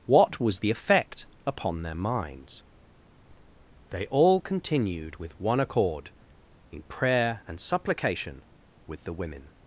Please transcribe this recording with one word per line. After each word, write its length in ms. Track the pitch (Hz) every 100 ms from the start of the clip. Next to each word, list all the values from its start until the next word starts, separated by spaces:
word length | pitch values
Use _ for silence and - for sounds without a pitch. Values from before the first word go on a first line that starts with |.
What 340 | - 143 202 -
was 200 | 117 95
the 120 | 104
effect 540 | 113 - 190 - - - - -
upon 360 | - 104 82
their 120 | 82
minds? 680 | 80 101 123 78 67 65 - - - - - - - - - - - - - -
'They 160 | 90 -
all 320 | 135 175 190
continued 760 | - 190 - 151 104 85 80 -
with 240 | 85 -
one 200 | 98 127
accord 520 | 135 123 95 76 - - - - - - -
in 120 | 76
prayer 600 | - - 135 123 117 110 -
and 120 | 80
supplication 840 | - 180 - 165 123 87 - 67 - - - _ -
with 180 | 78
the 100 | -
women.' 360 | 85 85 71 71 _